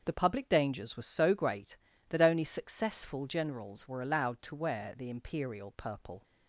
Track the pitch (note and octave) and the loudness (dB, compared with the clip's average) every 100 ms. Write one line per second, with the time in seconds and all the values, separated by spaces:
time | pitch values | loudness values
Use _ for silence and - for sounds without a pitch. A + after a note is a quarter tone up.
0 | - - F3+ B3 C4 D#3+ C#3 B2 A2 - | -4 2 2 2 4 4 4 0 -6 -2
1 | - - E3 G3+ C3+ G2+ G2+ - _ _ | 0 4 4 4 0 -2 -10 -18 _ _
2 | _ E3 E3 E3 D#3 - - - A3 - | _ 6 6 6 0 -2 -2 -2 0 -2
3 | - C3+ C3+ E3+ D#3 B2+ G2+ G#2 - B2+ | -6 -8 -4 -2 -2 -6 -8 -10 -8 -6
4 | C3 D3+ B2 A#2+ - D3 D#3+ A2+ G#2 B2 | -2 0 0 -4 -12 -4 -4 -2 -6 -8
5 | B2 A#2+ - D#3+ C3 G#2 G2+ - A2+ G2+ | -8 -8 -6 -6 -4 -6 -10 -10 -10 -10
6 | - F#2 _ _ | -12 -16 _ _